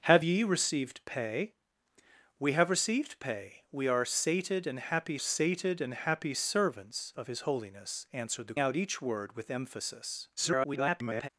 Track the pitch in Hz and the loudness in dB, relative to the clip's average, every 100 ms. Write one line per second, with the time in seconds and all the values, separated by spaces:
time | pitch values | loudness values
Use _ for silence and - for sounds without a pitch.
0 | - 170 165 185 226 175 - 151 127 - | 10 8 8 2 4 2 2 0 -4 -8
1 | - 135 113 117 214 _ _ _ _ _ | -8 -6 -4 -2 -4 _ _ _ _ _
2 | _ - _ _ 143 147 170 180 - 240 | _ -20 _ _ 2 6 4 4 2 0
3 | 294 - 135 107 98 - _ 139 135 123 | -2 -8 -6 -6 -8 -18 _ -2 2 2
4 | 120 - - 180 - 190 160 127 - 165 | 2 0 2 0 0 -2 -2 -6 -2 -2
5 | - 143 - - 160 175 190 175 127 123 | 0 -4 -2 2 2 2 0 -2 -4 -2
6 | - 156 156 131 - 208 190 110 98 - | -2 0 -2 -2 0 2 2 0 -12 -10
7 | - - 123 120 - 135 104 98 101 - | -10 -10 -8 -4 -2 -2 -4 -12 -10 -10
8 | - 131 113 - 110 120 135 139 190 - | -8 -8 -6 -6 -4 0 2 2 -2 -4
9 | 131 107 101 - - 127 131 107 - 113 | -2 -2 -4 -8 -6 -4 -4 -6 -8 -8
10 | - - - - - 131 139 139 139 175 | -10 -10 -10 -4 2 2 2 2 0 0
11 | 120 110 135 | -2 -4 -6